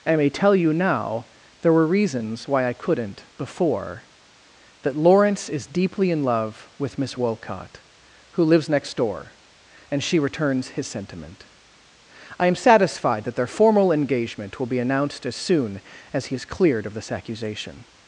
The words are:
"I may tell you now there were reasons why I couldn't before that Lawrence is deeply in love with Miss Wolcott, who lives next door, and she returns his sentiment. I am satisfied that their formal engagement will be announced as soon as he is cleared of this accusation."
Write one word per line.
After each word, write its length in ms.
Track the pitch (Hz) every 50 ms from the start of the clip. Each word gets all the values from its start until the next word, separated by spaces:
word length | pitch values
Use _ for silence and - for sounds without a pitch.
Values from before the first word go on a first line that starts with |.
| _
"I 100 | 156 165
may 140 | 160 147 143
tell 260 | - - 196 202 202
you 180 | 190 170 156 156
now 540 | 165 185 190 151 113 - 107 110 117 - - _ - - - _ _
there 120 | - 170 160
were 120 | 165 160
reasons 640 | 156 180 202 208 175 135 120 113 110 113 113 -
why 200 | - 139 135 127
I 60 | 123 123
couldn't 520 | - - - 165 120 113 98 98 - - _ _
before 680 | - 147 - - - 185 156 120 98 92 92 87 - - _ _ _ _ _ _ _ _ _ _ _ _ - _ _
that 160 | - 143 131
Lawrence 500 | 151 156 175 190 202 202 208 202 196 -
is 200 | - 160 143 113
deeply 420 | - 135 180 185 185 - - 196 180
in 140 | 170 151 143
love 440 | 127 117 113 110 110 107 - - - _ -
with 180 | 143 127 -
Miss 220 | - 135 123 -
Wolcott, 640 | 127 123 117 110 - - - 101 92 - - - - _ _ _ _ _ _ - - _ _
who 120 | - - 170
lives 240 | 156 165 165 143 151
next 280 | 151 139 - - -
door, 360 | - 127 107 92 76 - - - _ _ _ _ _ _ _ - - - _
and 100 | 143 143
she 180 | 135 - 185 165
returns 480 | 139 135 - - 156 143 135 127 127 -
his 180 | - - 135
sentiment. 600 | - - 110 98 - - 85 76 78 90 _ - - _ _ _ _ _ _ _ _ _ _ _ _ - - - - - -
I 80 | 180
am 80 | 180 180
satisfied 720 | - - 254 226 214 190 156 - - - 139 117 107 107
that 100 | 127 113
their 140 | - 123 127
formal 420 | - - 214 226 220 208 196 185
engagement 680 | 160 151 147 120 135 123 117 113 - - 104 98 - -
will 60 | 135
be 120 | 117 131 123
announced 480 | 120 127 135 135 143 147 - - -
as 80 | 131 113
soon 460 | - - - 185 151 123 104 98 95 _ - - - - -
as 140 | - 139 -
he 100 | - 135
is 80 | 120 -
cleared 420 | - - - 190 165 127 110 104
of 80 | 107 104
this 160 | 110 - -
accusation." 720 | 117 104 - - 113 107 113 107 107 - - 92 71 110 117 _ _ _ _